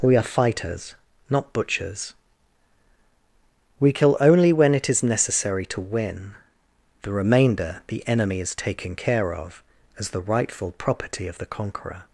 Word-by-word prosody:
We 130 -1 +7
are 115 - +3
fighters, 120 -1 -2 0.3
not - - -1
butchers. - - -4 1.6
We 140 0 +5
kill 145 +1 +4
only 170 +5 +7
when 155 -3 +5
it 140 0 0
is 130 - +3
necessary 100 -4 +1
to - - -7
win; 100 -1 -6 0.7
the 100 - -7
remainder 100 -3 +2
the 110 - -7
enemy 110 -5 0
is 90 - -4
taken 90 -1 -6
care 100 -4 -1
of 90 - -13 0.4
as - - -5
the 95 - -5
rightful 105 -2 -3
property 90 - -5
of - - -10
the - - -9
conqueror." 105 -2 -10
110 Hz, 145 wpm, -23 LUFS, 95-130 Hz, 1.6 s, We